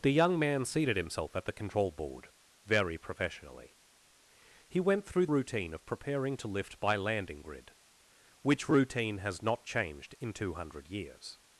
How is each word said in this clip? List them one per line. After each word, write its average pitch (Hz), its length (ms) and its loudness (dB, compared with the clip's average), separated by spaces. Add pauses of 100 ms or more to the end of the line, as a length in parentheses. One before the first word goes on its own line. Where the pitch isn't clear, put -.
The 139 100 6
young 165 280 6
man 143 260 2
seated 131 320 0
himself 82 380 -4
at 92 100 -4
the 92 60 -2
control 101 400 0
board. 67 380 -8 (360)
Very 98 320 4
professionally, 73 760 -8 (920)
he - 120 0
went 196 260 4
through 180 220 2
routine 123 460 0
of 80 120 -10
preparing 135 520 -2
to - 100 -8
lift 98 320 -4
by 104 160 4
landing 95 460 -2
grid, 71 320 -14 (680)
which 143 280 2
routine 127 480 4
has 92 260 -4
not 110 220 0
changed 78 560 -4
in 113 120 -4
two 95 200 -4
hundred 73 340 -10
years. 87 520 -10 (200)